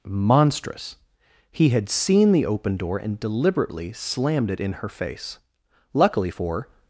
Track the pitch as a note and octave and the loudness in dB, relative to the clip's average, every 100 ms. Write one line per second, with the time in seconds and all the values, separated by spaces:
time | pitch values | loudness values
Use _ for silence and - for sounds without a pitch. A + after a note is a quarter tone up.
0 | - G2 G2+ C3+ D3+ - - - - - | -4 0 4 6 6 2 -8 -12 -14 -18
1 | _ _ _ _ _ - D#3 A#2 G2+ - | _ _ _ _ _ 2 4 4 0 -4
2 | - G3 G#3+ F3+ D#2+ G#2+ G2+ F#2+ F2 F#2+ | 2 4 6 4 2 -2 -2 -2 -2 -4
3 | G#2+ G#2 A2 A2 E3+ F#3 - D#2+ E2+ - | -4 -4 -4 0 0 0 -4 -4 -10 -10
4 | - - C3+ D#3 G#2+ F#2+ G2 F#2+ G2+ - | -8 -4 -2 0 -2 -2 -4 -4 -10 -6
5 | E2+ - - - _ _ _ _ _ C3+ | -8 -8 -14 -16 _ _ _ _ _ 0
6 | G3 - F#2 - F2 E2+ C#3+ _ | 2 2 -4 -4 -4 -4 -8 _